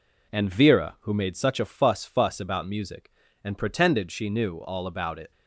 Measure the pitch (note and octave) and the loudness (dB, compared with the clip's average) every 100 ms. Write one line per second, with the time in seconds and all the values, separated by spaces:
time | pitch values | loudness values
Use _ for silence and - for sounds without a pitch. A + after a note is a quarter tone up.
0 | _ _ _ G#2 G2+ F#2 D3+ A2 D#2 - | _ _ _ -2 -2 6 8 8 2 -8
1 | - G#2 F#2+ - C3 - G#2+ - C3 G2+ | -4 -2 -2 -2 -2 -2 -8 2 2 2
2 | - - G#2 - F#2+ F#2 F2 G#2 G2 - | -4 0 0 -2 -6 -6 -4 -6 -6 -12
3 | _ _ _ _ G2+ G2+ G#2 - F3 A#2+ | _ _ _ _ -8 -4 -4 2 2 2
4 | F2 - G#2 G#2+ G#2+ E2 - F#2 F#2 F2 | -2 -6 -4 -2 -2 -4 -8 -8 -6 -6
5 | E2+ D#2+ D#2+ _ | -6 -8 -14 _